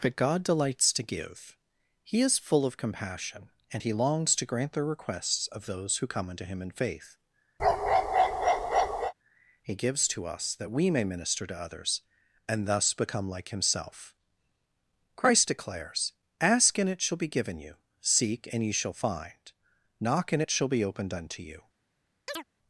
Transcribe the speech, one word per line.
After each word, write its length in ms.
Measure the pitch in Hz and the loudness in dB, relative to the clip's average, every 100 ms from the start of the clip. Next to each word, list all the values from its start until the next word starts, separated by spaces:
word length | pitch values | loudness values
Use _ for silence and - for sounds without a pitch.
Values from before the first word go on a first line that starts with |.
But 140 | 127 | 0
God 280 | - 131 175 | 2 2 2
delights 480 | 180 160 139 127 - | 2 2 2 2 2
to 100 | - | 2
give. 540 | 120 87 - - - _ _ _ _ _ | -4 -6 -6 -12 -20 _ _ _ _ _
He 180 | - 220 | -2 2
is 180 | 262 - | 4 2
full 260 | - 151 | 4 4
of 100 | 135 | 4
compassion, 760 | - 113 - 98 92 - - - _ _ | -2 -6 -4 -8 -6 -10 -10 -18 _ _
and 120 | 110 | -4
He 100 | 117 | -2
longs 420 | 107 131 156 160 - | 2 2 2 2 0
to 100 | 127 | 0
grant 260 | 120 143 | -2 0
the 100 | 160 | -2
requests 680 | 147 151 - 90 - - - | -2 -4 -6 -6 -4 -4 -4
of 180 | 107 104 | -8 -8
those 320 | 92 98 - | -6 -4 -2
who 100 | 127 | -2
come 220 | 110 92 | -2 -4
unto 160 | 87 90 | -8 -8
Him 160 | 95 | -6
in 100 | 92 | -8
faith. 460 | - 120 76 - - _ _ _ _ - - - - - - - - - - - - - - - - _ _ _ _ | -2 -4 -4 -14 -20 _ _ _ _ 2 2 2 2 4 4 4 2 2 2 2 2 2 0 -6 -6 _ _ _ _
He 140 | - | -8
gives 320 | 95 123 139 - | -2 -2 0 0
to 160 | - | -2
us 300 | 85 78 - | -6 -6 -8
that 160 | - 104 | -6 -4
we 180 | 123 185 | 2 4
may 140 | 147 | 4
minister 420 | 98 90 82 - | 2 -2 -4 -4
to 140 | 92 87 | -4 -8
others, 420 | 85 82 - - _ _ _ _ - | -8 -6 -4 -4 _ _ _ _ -2
and 180 | 110 | 0
thus 280 | 101 104 - | 2 2 2
become 360 | - 120 110 95 | 0 -2 -2 -4
like 200 | 92 - | -6 -8
Himself 680 | 101 90 92 80 - - _ _ _ _ _ _ _ _ _ _ - | -2 0 0 -4 -14 -20 _ _ _ _ _ _ _ _ _ _ 2
Christ 320 | 254 240 - | 6 6 4
declares, 640 | - - 90 78 - - _ _ _ | 0 -4 -10 -8 -6 -6 _ _ _
"Ask, 380 | 170 240 - - | 4 6 6 4
and 100 | 190 | 0
it 140 | 185 | 0
shall 160 | - 170 | -2 -2
be 100 | 156 | 0
given 320 | 131 107 82 | 0 -2 -6
you; 160 | 76 78 _ _ | -10 -18 _ _
seek, 480 | - - 110 117 - | 2 2 2 0 -2
and 100 | 113 | -2
ye 80 | 110 | 0
shall 220 | 104 101 | 0 -4
find; 580 | - 117 82 80 - - _ _ _ _ _ | -2 -2 -2 -8 -16 -20 _ _ _ _ _
knock, 320 | 110 151 - | 0 0 2
and 100 | 151 | 0
it 120 | 156 | 0
shall 160 | - 135 | 0 2
be 180 | 131 98 | 2 0
opened 260 | 92 98 | -2 -4
unto 300 | 87 80 - | -6 -8 -12
you. 220 | 82 78 _ _ _ _ _ _ - 508 - _ | -12 -16 _ _ _ _ _ _ -10 -10 -12 _